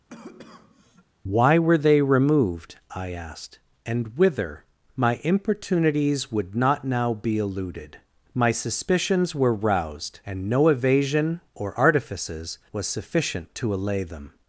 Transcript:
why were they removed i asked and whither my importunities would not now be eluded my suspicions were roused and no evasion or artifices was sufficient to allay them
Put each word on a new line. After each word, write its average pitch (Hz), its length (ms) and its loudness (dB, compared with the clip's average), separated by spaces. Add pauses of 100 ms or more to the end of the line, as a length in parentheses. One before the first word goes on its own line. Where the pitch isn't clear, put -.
(1300)
why 123 300 4
were 165 180 4
they 147 260 4
removed 135 720 2 (180)
i 92 160 -6
asked 85 480 -14 (260)
and 117 320 -4
whither 117 460 0 (320)
my 120 300 2
importunities 156 1040 0
would 101 240 -2
not 131 300 2
now 120 300 0
be 107 220 -2
eluded 95 600 -6 (360)
my 117 200 2
suspicions 180 840 -2
were 127 180 2
roused 90 720 -2
and 95 240 -6
no 139 200 4
evasion 139 720 2 (120)
or 101 260 -8
artifices 98 800 0 (140)
was 104 140 -6
sufficient - 680 -6
to 107 180 -4
allay 98 300 -2
them 76 300 -12 (160)